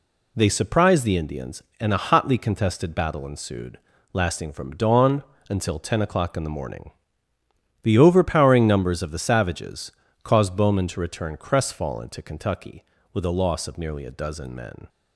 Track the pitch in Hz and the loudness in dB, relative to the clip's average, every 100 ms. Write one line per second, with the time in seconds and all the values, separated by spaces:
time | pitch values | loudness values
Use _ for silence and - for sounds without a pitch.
0 | _ _ _ - 107 - 107 165 185 175 | _ _ _ 2 2 2 0 4 4 4
1 | 117 90 73 71 64 - _ _ 107 98 | 2 0 -2 -8 -10 -14 _ _ 0 0
2 | - 165 143 127 117 98 98 - 90 78 | 2 2 4 -2 0 0 -2 -2 -6 -4
3 | 80 76 69 73 - 60 60 - _ _ | -4 -4 -10 -12 -10 -10 -12 -16 _ _
4 | _ 95 87 - 80 - 67 73 110 120 | _ -2 -2 -2 -10 -10 -12 -2 2 4
5 | 135 143 - _ _ 98 - 78 - 110 | 4 0 -6 _ _ -4 -4 -6 -4 -2
6 | 101 98 87 - 78 76 62 50 50 _ | -2 -2 -4 -4 -6 -6 -8 -12 -16 _
7 | _ _ _ _ _ _ _ _ 113 107 | _ _ _ _ _ _ _ _ 2 8
8 | 165 180 170 165 139 127 110 101 90 85 | 8 8 4 4 6 6 6 4 2 -2
9 | 82 82 - 113 90 82 - - - _ | -6 -6 0 0 0 -4 -10 -12 -16 _
10 | _ _ - 110 101 92 104 98 90 - | _ _ 2 2 4 2 2 2 -2 -4
11 | 85 - 82 76 - 135 - - 78 57 | -8 -8 -10 -10 -2 0 0 -6 -6 -6
12 | 60 - - 78 104 87 - - _ _ | -12 -14 -14 -8 -6 -6 -10 -20 _ _
13 | _ 101 87 90 92 80 - 71 80 73 | _ -4 -2 0 0 -2 -6 -8 -8 -8
14 | 64 65 76 80 64 62 57 - - _ | -10 -8 -8 -8 -12 -12 -14 -16 -20 _
15 | _ | _